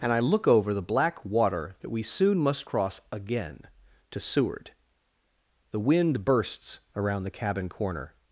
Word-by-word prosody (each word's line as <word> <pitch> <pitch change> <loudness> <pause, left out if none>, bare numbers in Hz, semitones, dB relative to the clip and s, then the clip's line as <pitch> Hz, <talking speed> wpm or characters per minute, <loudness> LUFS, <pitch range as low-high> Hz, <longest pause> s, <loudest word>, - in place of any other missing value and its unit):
And 120 - 0
I 115 - +4
look 165 - +2
over 105 -2 +6
the 100 - -2
black 165 - 0
water 95 -5 0
that - - -10
we 115 -1 -2
soon 190 - +2
must 140 -2 0
cross 95 -1 -2
again 100 - -5 0.5
to - - -6
Seward. - - 0 1.0
The 105 - -2
wind 150 - +3
bursts 115 -4 0 0.2
around 100 -1 -1
the 95 - -6
cabin 100 -4 -3
corner. 90 -2 -6
105 Hz, 160 wpm, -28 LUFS, 100-125 Hz, 1.0 s, over